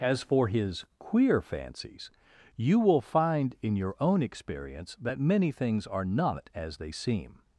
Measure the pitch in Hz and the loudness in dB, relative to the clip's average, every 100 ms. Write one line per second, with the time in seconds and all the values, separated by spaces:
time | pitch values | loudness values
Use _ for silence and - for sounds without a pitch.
0 | 127 131 - 135 117 113 101 87 - _ | 2 0 2 2 4 2 0 -4 -12 _
1 | - 226 269 131 - 76 64 - 113 - | -2 2 4 2 0 -8 -8 -14 -16 -16
2 | - _ _ - - - 117 220 214 151 | -20 _ _ -20 -18 -4 2 4 6 4
3 | - 160 165 156 131 - 110 101 95 - | 2 0 2 0 -2 -2 -2 0 0 0
4 | 156 196 117 - - 71 69 67 - - | 0 2 0 -6 -10 -8 -8 -12 -14 -8
5 | 120 135 147 202 175 - 123 110 - 95 | -8 0 2 4 2 0 0 0 -2 -4
6 | 95 110 165 73 - 87 80 76 78 - | 0 0 0 -2 -10 -10 -10 -8 -10 -6
7 | - 110 62 - _ | -4 -4 -6 -20 _